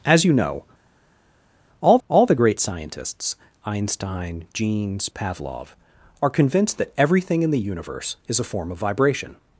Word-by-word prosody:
"As 165 +4 +7
you 170 - +6
know, 125 -6 0 1.2
all 220 +7 +8
all 215 +7 +6
the - - +5
great 115 -4 +3
scientists 80 -6 -4 0.3
Einstein, 95 -5 -5
Jeans, 105 -2 -2
Pavlov - - -8 0.5
are 140 - +3
convinced 170 +9 +2
that - - -3
everything 170 +3 +3
in 160 - +1
the 140 - +1
universe 95 -7 -6
is - - +1
a - - -2
form 85 - -7
of 90 - -10
vibration. 130 +7 0
110 Hz, 145 wpm, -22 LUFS, 100-160 Hz, 1.2 s, all